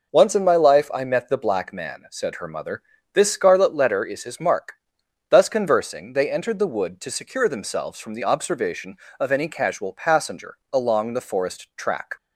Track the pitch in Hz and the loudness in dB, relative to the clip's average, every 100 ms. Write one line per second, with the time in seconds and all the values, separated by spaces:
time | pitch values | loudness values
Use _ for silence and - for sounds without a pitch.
0 | _ 147 202 202 185 175 151 143 147 131 | _ 4 4 4 4 6 6 6 2 -6
1 | 131 127 - 131 110 95 - 95 78 - | -2 -2 0 -2 0 -2 -4 -8 -8 -10
2 | _ - 90 - 85 78 76 98 _ _ | _ -8 -8 -8 -10 -10 -8 -10 _ _
3 | _ 180 202 - 190 190 185 151 131 98 | _ 0 2 4 6 6 4 2 0 0
4 | 104 101 - - 165 120 - - _ _ | -4 -8 -12 -4 -2 -2 -4 -20 _ _
5 | _ _ _ 160 - 220 180 117 - 76 | _ _ _ 6 6 -4 2 2 0 -14
6 | 98 131 139 147 202 196 202 110 87 92 | -6 -4 -2 -4 -6 -4 -4 -2 -4 -6
7 | 135 - - 262 226 123 - 87 71 - | -12 -12 -10 -2 -2 -2 -6 -6 -6 -10
8 | 117 110 98 143 - 175 95 78 92 98 | -12 -6 0 0 -2 -4 -4 -4 -14 -18
9 | - _ 135 135 151 - 107 - 95 - | -20 _ -2 -2 -2 -2 -2 -2 -10 -4
10 | - 156 - 87 - - _ 135 120 107 | 0 0 0 -12 -14 -20 _ -2 2 0
11 | 113 120 - 98 90 - - - - 82 | 0 -6 -4 -4 -4 -8 -20 -8 -6 -6
12 | - - _ | -8 -16 _